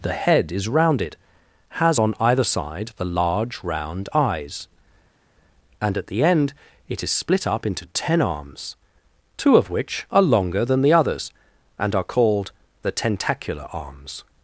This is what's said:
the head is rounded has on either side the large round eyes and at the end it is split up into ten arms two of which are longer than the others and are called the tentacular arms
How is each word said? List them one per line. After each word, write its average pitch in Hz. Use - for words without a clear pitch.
the 98
head 120
is 95
rounded 131
has 165
on 110
either 123
side 78
the 92
large 87
round 82
eyes 90
and 101
at 95
the 113
end 151
it -
is -
split -
up 107
into 90
ten -
arms 73
two 269
of 120
which -
are 196
longer 101
than 131
the 143
others 120
and 101
are 92
called 104
the 98
tentacular 85
arms 69